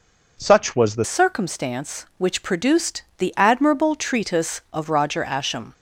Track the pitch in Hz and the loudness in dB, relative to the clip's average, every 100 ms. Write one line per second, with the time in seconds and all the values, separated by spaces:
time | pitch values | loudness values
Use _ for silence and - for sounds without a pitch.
0 | _ _ _ - - 208 - 127 113 110 | _ _ _ -14 4 4 4 0 4 4
1 | 110 - 370 - 175 - 135 123 147 - | 2 2 0 0 -6 -6 -6 -6 -10 -14
2 | - _ 185 - - 180 247 330 - - | -16 _ -4 -4 -6 -2 2 2 0 -10
3 | _ _ 185 - 202 247 294 294 311 302 | _ _ -4 2 2 4 2 2 0 -2
4 | - 240 - 170 165 - _ 156 156 151 | -4 -4 0 -2 -2 -8 _ -10 -2 0
5 | 147 165 127 135 - 131 123 _ | 0 -4 -4 -4 -6 -8 -12 _